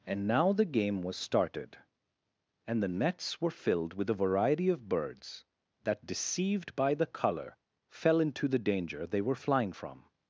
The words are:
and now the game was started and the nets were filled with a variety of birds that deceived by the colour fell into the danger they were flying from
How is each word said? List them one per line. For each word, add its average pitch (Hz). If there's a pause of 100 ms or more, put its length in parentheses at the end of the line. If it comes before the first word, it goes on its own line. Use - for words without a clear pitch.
and 101
now 143
the 208
game 104
was 90
started - (880)
and 117
the 98
nets 110
were 170
filled 85
with 98
a 98
variety 120
of 131
birds 80 (400)
that -
deceived -
by 139
the 151
colour 82 (340)
fell 160
into 147
the 131
danger 87
they 101
were 127
flying 127
from 67 (240)